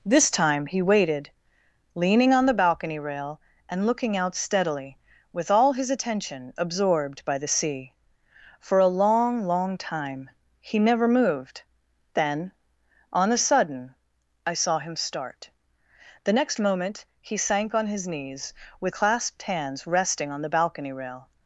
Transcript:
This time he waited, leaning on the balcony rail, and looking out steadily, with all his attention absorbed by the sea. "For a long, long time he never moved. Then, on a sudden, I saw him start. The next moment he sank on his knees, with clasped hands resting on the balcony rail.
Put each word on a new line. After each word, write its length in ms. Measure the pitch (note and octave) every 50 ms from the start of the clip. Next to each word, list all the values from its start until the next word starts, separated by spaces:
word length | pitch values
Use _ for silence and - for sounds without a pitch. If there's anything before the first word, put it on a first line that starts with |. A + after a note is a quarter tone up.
| _
This 260 | G3 A#3+ D4+ C#4+ -
time 340 | - - E3+ D3+ D3 C#3+ D3
he 160 | C#3+ F#3 F#3+
waited, 480 | F3+ F3+ G#3 G#3+ F#3 D#3+ D3+ C#3+ C#3+ - _ _ _ _ _ _ _ _ _ _ _ _ _
leaning 400 | F3 F3 F#3 G#3 A#3 B3+ B3+ C4
on 140 | B3+ C4
the 100 | C4+ B3
balcony 400 | G3+ F#3 F3 E3 - - E3 D#3
rail, 420 | D3+ D3 D3 C#3+ C#3+ C#3+ C#3+ D3+ _ _ _ _ _ _ -
and 160 | F3+ F#3 G3+
looking 320 | A3+ B3 - C4 A3+ G3+
out 160 | F#3 F3+ F#3 -
steadily, 640 | - - - - G3 F3+ E3+ D3 C#3 C3+ C#3 - _ _ _ _ _ _ _
with 200 | - F3 D#3+ -
all 220 | G3+ G#3+ B3+ C#4+ C4+
his 180 | B3 C4+ A#3+
attention 640 | C4+ - - A#3+ A3 G#3 - - D3 C3 B2+ B2+ -
absorbed 680 | - F3 E3+ E3+ F#3 G3+ F#3+ E3+ D#3 C#3+ C#3 C#3 - -
by 140 | - C#3+
the 100 | C#3 D3
sea. 460 | C#3+ - - - D#3 C#3 C3 C3 C3 _ _ _ _ _ _ _ _ _ - - - - _
"For 200 | _ - F#3+ F#3+
a 160 | F#3+ F#3 F#3
long, 480 | F#3 G3 G#3 A3 A#3 A#3+ A#3+ A#3+ A#3+ G#3
long 340 | F3 F3 F3+ F#3 F#3+ F#3+
time 540 | F3+ - - E3+ D#3 C#3+ C#3 C3+ C3 C3 C3+ _ _ _ _ _ _
he 200 | _ - - G#3+
never 280 | G#3+ A3+ A#3+ A3+ A#3
moved. 540 | A#3 A#3+ B3+ A#3+ F#3+ D3+ C3+ C3 - - - _ _ _ _ _ _ _ _ _ _ _
Then, 360 | D#3+ D#3 D3 D3 D3+ F3 F#3 _ _ _ _ _ _ _ _ _ _ _ _ -
on 180 | F3+ F#3 G#3
a 60 | A#3+
sudden, 560 | A#3+ - - D4 C4 G3+ D3+ C#3 B2+ B2+ C3 - _ _ _ _ _ _ _ _ _ _
I 120 | E3+ E3+
saw 240 | - - F3+ D#3+ D#3
him 160 | C#3+ E3 E3
start. 560 | - - - - D#3+ C3 B2 - _ - - _ _ _ _ _ _ _ _ _ _ - - - _ _
The 100 | G3+ G3+
next 240 | B3+ D4+ - -
moment 480 | - G#3 G3+ F#3+ F3+ F3+ G3 G#3+ - - _ _ _
he 180 | _ - G#3+
sank 380 | F#3+ - - G#3 G3+ G#3+ A3 A#3
on 100 | A3 A3
his 220 | G#3 G#3 G3+ F3
knees, 480 | F3+ E3 D3 C#3 C3+ C3+ C#3 - - - - - - - -
with 160 | F3+ F#3
clasped 540 | - - G#3 G#3 A3+ A#3+ - - _ - -
hands 420 | - F#3+ E3 D3 C3+ C3+ C3 -
resting 460 | E3+ E3+ F3+ F#3+ - - - D3+ C#3+
on 100 | C#3+ C#3+
the 80 | D3+ D3+
balcony 420 | D#3 D#3+ E3+ E3 _ - C#3+ C#3
rail. 380 | C3+ C3 C3 B2+ B2+ B2+ C3 _ _ _ _